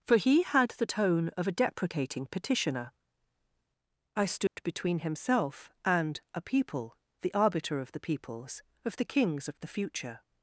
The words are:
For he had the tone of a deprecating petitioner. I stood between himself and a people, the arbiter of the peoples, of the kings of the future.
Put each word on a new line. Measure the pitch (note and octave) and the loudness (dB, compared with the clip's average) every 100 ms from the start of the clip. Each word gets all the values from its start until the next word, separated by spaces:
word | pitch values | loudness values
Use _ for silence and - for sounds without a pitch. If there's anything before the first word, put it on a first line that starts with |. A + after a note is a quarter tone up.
For | - A#3 | 4 4
he | B3+ D4 | 6 4
had | F4+ C#4 B3 | 4 2 2
the | - | 0
tone | A#3+ - G3 E3+ E3 - | -4 0 2 2 0 -2
of | F3+ | -4
a | |
deprecating | F3+ B3+ - F3 D#3 C3+ - C3+ | 0 -2 0 -4 -2 -4 -4 -6
petitioner. | F3+ - C4 D#3+ B2+ A#2+ _ _ _ _ _ _ _ _ _ _ _ _ | -8 -2 0 0 -4 -8 _ _ _ _ _ _ _ _ _ _ _ _
I | G#3+ | -2
stood | G3 - G3 - | -2 0 -2 -2
between | - - F3 E3+ | -6 -2 -2 0
himself | D#3+ D#3 - B3+ C#3+ - - _ | -2 -4 0 2 0 -4 -20 _
and | G3 F3 D#3 D3 _ | 2 2 2 -4 _
a | D#3 | -10
people, | - C4+ C4 C3+ A#2 _ _ _ | 0 0 0 -4 -8 _ _ _
the | - | -2
arbiter | G3+ G#3 E3+ - C#3+ | 4 4 2 -2 -4
of | B2+ | -4
the | - | -8
peoples, | - D3+ - A2+ A#2 - _ _ | -4 -4 -4 -10 -10 -16 _ _
of | A#3 - | -8 -4
the | |
kings | A#3+ C#4+ G#3+ C#3+ - | -2 2 2 0 -6
of | - | -10
the | - | -8
future. | - G3+ - B2+ A2+ _ _ | -4 -4 -6 -10 -12 _ _